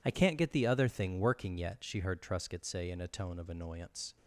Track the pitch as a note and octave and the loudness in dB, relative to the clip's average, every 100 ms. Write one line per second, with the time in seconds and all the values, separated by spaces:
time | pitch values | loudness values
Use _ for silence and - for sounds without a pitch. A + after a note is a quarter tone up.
0 | C3+ - F#3 D#3 E3 D3 A#2 B2+ B2+ - | 0 4 4 6 2 4 4 6 4 2
1 | F#2 F#2 A2+ B2+ G2 F2 F2 G#2 - G#2+ | -2 2 2 2 -2 -2 -4 -6 -6 -2
2 | F#2+ F2+ - F#2 - F2 - F#2+ F2+ F2 | -2 -4 -2 -4 -4 -8 -6 -4 -4 -4
3 | F2 - F#2 F2 F2 E2+ E2+ E2 F2 - | -6 -6 -6 -6 -8 -6 -6 -8 -10 -10
4 | - - | -12 -12